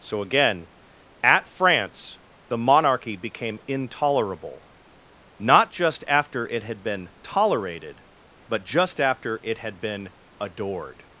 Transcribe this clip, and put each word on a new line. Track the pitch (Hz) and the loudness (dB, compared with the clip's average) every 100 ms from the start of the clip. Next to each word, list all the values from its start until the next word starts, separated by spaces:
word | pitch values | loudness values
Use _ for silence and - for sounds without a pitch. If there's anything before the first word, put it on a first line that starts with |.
So, | - 107 | -4 -6
again, | 98 135 135 92 82 - - - - - | 0 2 2 0 -10 -20 -20 -20 -20 0
at | 120 170 - | 4 4 2
France | - 185 143 95 - - - - - - | 0 4 4 0 -8 -16 -16 -20 -20 -6
the | 117 | -2
monarchy | 120 147 151 127 117 | 4 6 6 0 -4
became | 101 110 - 117 107 | -8 -10 -6 -8 -8
intolerable, | - 135 127 - 147 139 104 85 80 65 - - - - - - - - | -6 -6 -6 -2 0 2 0 -4 -10 -16 -20 -20 -20 -20 -20 -20 -20 -6
not | 110 156 220 | 6 6 6
just | - 170 156 | 0 0 0
after | - 147 143 131 110 | 0 0 0 -6 -4
it | 117 | -6
had | 107 107 | -6 -6
been | 107 101 87 - | -4 -6 -8 -16
tolerated, | - 196 214 135 95 82 78 71 - - - - - | -4 0 2 2 -2 -8 -14 -18 -20 -20 -20 -20 -6
but | 110 | -6
just | - 151 180 - | 0 0 0 0
after | 135 131 120 110 | 0 0 -4 -6
it | 110 113 | -4 -6
had | 110 95 | -8 -8
been | 107 101 95 - - - | -8 -6 -10 -16 -20 -10
adored. | 104 90 98 92 71 - - - | -10 -6 -6 -6 -10 -16 -20 -20